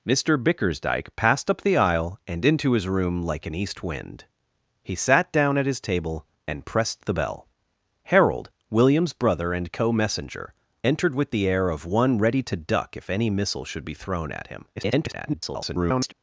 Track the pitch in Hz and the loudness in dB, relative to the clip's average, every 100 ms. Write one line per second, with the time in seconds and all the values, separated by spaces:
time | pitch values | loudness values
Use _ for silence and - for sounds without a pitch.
0 | - 131 - 147 120 175 98 76 69 64 | 0 0 2 2 2 0 0 0 -2 -4
1 | - - 110 135 - 196 202 165 95 85 | -6 0 2 2 0 -2 2 2 4 2
2 | 85 95 - 85 123 156 139 117 92 95 | -2 -8 -8 0 2 2 2 0 0 0
3 | 90 87 85 73 - 80 98 - 92 69 | 0 0 -2 -4 -6 -6 -6 -6 -6 -6
4 | 50 - - _ _ _ _ _ - 92 | -10 -16 -18 _ _ _ _ _ -10 -4
5 | - 139 175 151 143 139 139 123 - 90 | 2 2 4 2 2 2 0 -4 -2 -2
6 | 80 80 _ _ - 73 - 113 113 - | -2 -6 _ _ -10 -10 -2 -2 -2 -4
7 | - 85 62 - _ _ _ _ _ _ | -4 -2 -2 -6 _ _ _ _ _ _
8 | - 190 131 62 - _ _ 107 131 147 | 2 4 4 0 -8 _ _ 4 6 6
9 | 175 - 117 80 87 87 85 - 117 113 | 2 2 0 2 0 -2 -4 -2 0 2
10 | 107 - 69 - 50 _ _ _ 117 160 | 0 -2 -8 -12 -14 _ _ _ -2 2
11 | 175 127 143 110 95 95 92 78 82 104 | 0 0 0 2 2 2 0 -2 0 2
12 | 127 117 110 131 123 92 80 107 - - | 4 4 2 0 -2 -8 -2 -2 -2 -12
13 | - 95 113 98 101 - 64 80 73 76 | -4 0 0 0 -2 -4 -8 -10 -10 -10
14 | - 90 76 50 50 - - - 104 131 | -4 -4 -4 -8 -10 -14 -14 -6 0 0
15 | - 50 50 147 - 71 - 87 87 127 | 0 -8 -6 -6 -6 -8 -4 0 2 0
16 | 127 - | -2 -8